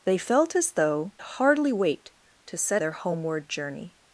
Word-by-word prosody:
They 185 0 +2
felt 290 - +2
as 350 -1 +2
though 155 +3 0
hardly 285 +1 +2
wait 200 -4 -1 0.3
to - - -12
set 205 +1 +2
their 155 -4 -1
homeward 160 -3 -4
journey. 150 +6 -8
185 Hz, 160 wpm, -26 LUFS, 155-265 Hz, 0.3 s, They